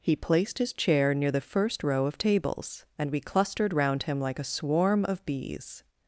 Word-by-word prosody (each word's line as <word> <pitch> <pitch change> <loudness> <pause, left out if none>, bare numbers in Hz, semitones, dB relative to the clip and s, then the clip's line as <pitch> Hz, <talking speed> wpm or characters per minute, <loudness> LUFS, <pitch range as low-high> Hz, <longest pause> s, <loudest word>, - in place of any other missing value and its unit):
He 160 - +2
placed 170 +7 +1
his 245 -1 -1
chair 145 -4 +3
near 140 0 +1
the 140 - +1
first 200 - -2
row 135 -2 +1
of 145 - -5
tables, 205 -2 -1
and 150 -2 -3
we 150 - 0
clustered 195 +7 0
round 140 -3 +1
him 145 -4 -3
like 135 0 -3
a - - -3
swarm 175 +9 +1
of 195 0 -4
bees. 135 -3 -7
150 Hz, 200 wpm, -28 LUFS, 140-195 Hz, -, chair